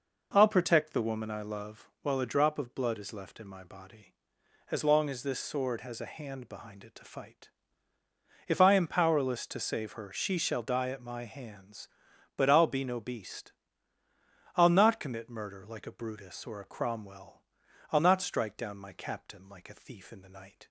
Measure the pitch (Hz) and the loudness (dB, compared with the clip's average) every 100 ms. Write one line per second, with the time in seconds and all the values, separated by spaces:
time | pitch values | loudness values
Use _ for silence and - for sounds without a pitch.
0 | _ _ _ 202 214 190 - 165 - 123 | _ _ _ 6 8 6 6 4 4 0
1 | 113 110 110 107 104 104 104 107 - _ | 0 -2 -4 -6 -4 -6 -6 -14 -20 _
2 | 143 135 127 143 151 151 123 - 123 110 | -2 -2 0 4 4 2 -8 -2 0 0
3 | 101 104 95 - 101 95 92 98 95 107 | -6 -10 -10 -14 -14 -14 -14 -16 -16 -20
4 | - _ _ _ _ _ _ 143 147 151 | -20 _ _ _ _ _ _ 0 4 4
5 | 151 127 139 127 - 147 131 117 123 117 | 4 -4 -4 -6 -4 -4 -2 -4 -6 -10
6 | 113 - 147 135 113 92 104 101 110 - | -10 -10 -10 -10 -10 -14 -14 -16 -18 -18
7 | - - 104 _ - _ _ _ _ _ | -14 -14 -14 _ -20 _ _ _ _ _
8 | _ _ _ _ - 160 185 202 170 - | _ _ _ _ -4 6 6 6 2 2
9 | 165 156 131 120 - 120 - 120 107 - | 4 4 2 -2 -6 -8 -4 -4 -4 -8
10 | 98 - - 180 - 131 117 127 127 131 | -10 -6 -2 -2 0 -2 0 0 0 -6
11 | 120 120 117 143 120 101 95 107 - _ | -8 -8 -8 -10 -12 -14 -18 -18 -18 _
12 | _ _ _ - 135 147 165 135 135 123 | _ _ _ 2 6 8 6 2 -2 -4
13 | 110 123 - - - _ _ _ _ _ | -6 -8 -10 -16 -16 _ _ _ _ _
14 | _ _ _ _ - - 170 175 220 226 | _ _ _ _ -6 4 6 8 6 4
15 | 139 117 117 113 104 98 98 110 - 95 | -6 -8 -8 -8 -8 -10 -12 -10 -10 -8
16 | 113 107 95 - - 104 101 - 127 113 | -8 -8 -12 -12 -10 -10 -12 -4 -2 -2
17 | 101 98 95 - _ _ _ - - 151 | -8 -14 -18 -20 _ _ _ -20 -2 4
18 | 170 185 - 139 110 - 107 101 98 92 | 4 4 0 -2 -2 -4 -8 -8 -12 -10
19 | - 107 - 98 98 95 - 104 - 107 | -8 -8 -8 -20 -18 -18 -16 -18 -16 -16
20 | - 101 95 95 98 _ - | -14 -16 -16 -18 -18 _ -20